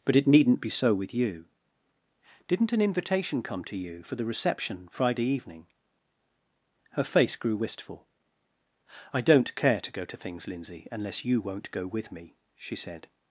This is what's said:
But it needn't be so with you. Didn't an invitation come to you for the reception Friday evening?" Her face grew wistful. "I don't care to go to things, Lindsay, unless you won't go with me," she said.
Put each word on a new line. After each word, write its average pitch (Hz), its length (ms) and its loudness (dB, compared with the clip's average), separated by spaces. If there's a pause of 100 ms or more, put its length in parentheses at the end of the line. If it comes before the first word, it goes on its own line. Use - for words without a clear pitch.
But 131 100 2
it 135 120 6
needn't 139 340 8
be 110 80 -6
so 117 240 2
with 95 200 -2
you. 98 320 -4 (1000)
Didn't 214 260 0
an 220 80 2
invitation 180 640 0
come 92 220 -6
to 107 120 -8
you 87 260 -8
for - 120 -8
the 113 100 -4
reception 107 680 -4
Friday 123 320 0
evening?" 90 440 -4 (1200)
Her 143 120 -2
face 139 320 2
grew 113 200 -2
wistful. - 500 -8 (1080)
"I 127 80 0
don't 135 340 6
care 123 240 4
to - 120 -10
go 95 140 -8
to - 120 -12
things, 87 300 -10
Lindsay, 85 440 -12
unless 104 320 -6
you 123 160 0
won't 98 320 -8
go 92 160 -4
with 107 240 -6
me," 85 240 -16 (220)
she - 180 -10
said. 85 320 -10 (240)